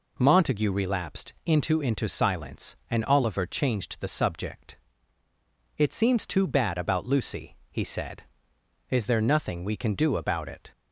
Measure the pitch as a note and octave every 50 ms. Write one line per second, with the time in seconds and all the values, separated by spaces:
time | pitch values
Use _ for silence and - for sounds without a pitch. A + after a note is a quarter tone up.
0 | _ _ _ - B2 C3+ D#3+ F#3 F3 - A#2 G2 G#2+ G#2 F#2 G2+ F#2+ F2+ G2 F#2
1 | F2 - - - - - - _ _ - D#3+ D3+ - - D#3 D#3+ D3+ B2+ A2+ -
2 | A#2+ - - - B2 G2+ F#2 E2 D2 C#2 C3 - - - - _ _ _ A#2+ A2+
3 | A2 - C#3 C#3+ B2 A2 - G2+ F#2 - - - D3 C3+ A2+ G2+ - - - -
4 | - F#2+ - - C3 G2+ E2+ - - E2 - _ _ - - _ _ _ _ _
5 | _ _ _ _ _ _ _ _ _ _ _ _ _ _ _ - D3+ C#3+ - -
6 | A3+ B3 B3+ A3+ - - - F#3+ G3 D3+ A#2+ C#3 A#2 G2 F2 - F2 - F#2+ F2+
7 | - A#2+ C3+ C#3+ A#2 - - E2 - - - - - _ _ - G2 - - -
8 | D#2 - - - - _ _ _ _ _ _ _ _ _ _ _ _ _ C3 B2+
9 | A2 - A#2+ A2+ G#2+ A#2 D3 D3+ - - F2 E2+ F2+ G2+ A2 - - A2 G2+ -
10 | D3+ D#3 A2+ E2+ D2 - F2 E2 D#2 D2 - - _ - _ _ _ _